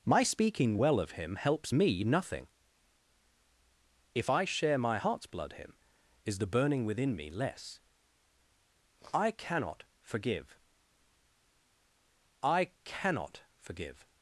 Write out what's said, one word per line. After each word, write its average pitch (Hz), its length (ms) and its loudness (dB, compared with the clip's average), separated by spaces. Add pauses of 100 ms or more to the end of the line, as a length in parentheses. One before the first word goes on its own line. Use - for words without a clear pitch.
My 208 180 6
speaking 143 560 2
well 127 240 4
of 80 120 -4
him 82 240 -6
helps - 380 0
me 123 320 4
nothing! 117 440 0 (1700)
If 117 160 0
I 160 140 2
share 151 340 0
my 117 200 2
heart's 214 320 -2
blood 78 260 -8
him, - 220 -16 (500)
is 98 140 -4
the 104 80 0
burning 127 380 2
within 113 300 0
me 76 140 -8
less} - 500 -8 (1300)
I 208 180 2
cannot 143 520 -4 (180)
forgive; 104 560 -4 (1800)
I 165 300 2 (140)
cannot - 580 -2 (140)
forgive 80 500 -12 (140)